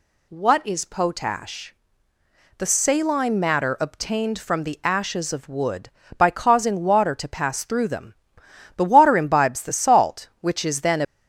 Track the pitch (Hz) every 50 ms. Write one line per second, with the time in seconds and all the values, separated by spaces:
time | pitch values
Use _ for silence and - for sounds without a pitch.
0 | _ _ _ _ _ _ 165 165 185 226 277 302 302 214 185 165 - _ - -
1 | 180 175 165 - - 110 104 - - - - - - - _ _ _ _ _ _
2 | _ _ _ _ _ _ _ _ _ _ _ - 190 180 - - - 277 277 302
3 | 320 311 294 277 262 240 220 202 180 165 156 147 139 127 131 - 156 147 - _
4 | - - 220 220 220 220 220 190 - - 175 160 156 156 143 _ - 170 185 196
5 | 202 - - 180 165 - 160 139 - - 135 139 139 123 98 - - - _ _
6 | _ _ - - 175 175 - - - 247 233 240 220 233 202 185 170 185 202 214
7 | 214 175 139 - - 139 - - 156 135 131 - - - 226 240 240 185 135 87
8 | - 110 _ _ _ _ _ - _ - - - - - _ - 175 180 226 277
9 | 311 302 254 175 151 147 156 147 139 131 131 - - - 147 - - 262 247 185
10 | 107 80 - - - _ _ _ - 170 170 - - 160 147 139 - 170 165 156
11 | 147 _ _ _ _